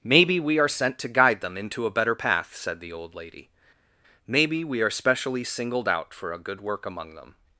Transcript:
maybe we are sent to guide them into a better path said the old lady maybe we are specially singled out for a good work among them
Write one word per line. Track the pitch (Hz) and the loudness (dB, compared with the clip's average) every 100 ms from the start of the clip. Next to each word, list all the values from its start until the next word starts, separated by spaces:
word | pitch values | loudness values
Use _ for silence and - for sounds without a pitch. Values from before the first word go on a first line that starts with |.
maybe | 113 147 180 180 | 6 6 6 2
we | 147 156 | 2 2
are | 147 | 2
sent | - 131 127 | 2 -2 -2
to | 127 | -2
guide | 120 127 104 | 6 6 6
them | 90 92 | -4 -6
into | 104 - | -8 -4
a | 113 | -2
better | 104 113 | 0 0
path | 113 127 87 - - | 0 0 0 -2 -8
said | - 85 | -8 -8
the | 85 | -10
old | 82 85 85 | -12 -12 -12
lady | 85 - - _ _ _ _ _ _ _ - | -14 -16 -20 _ _ _ _ _ _ _ -2
maybe | 135 156 165 | 2 2 0
we | 160 120 | -4 0
are | 110 | 0
specially | - 131 127 135 127 | 2 2 2 -2 -4
singled | 120 - 120 123 104 | -6 -6 -2 -2 0
out | 85 73 | -2 -4
for | - 90 | -10 -8
a | 85 | -8
good | 85 98 | -8 -8
work | 104 104 101 | -6 -6 -6
among | 87 80 78 | -10 -12 -16
them | 62 _ _ | -20 _ _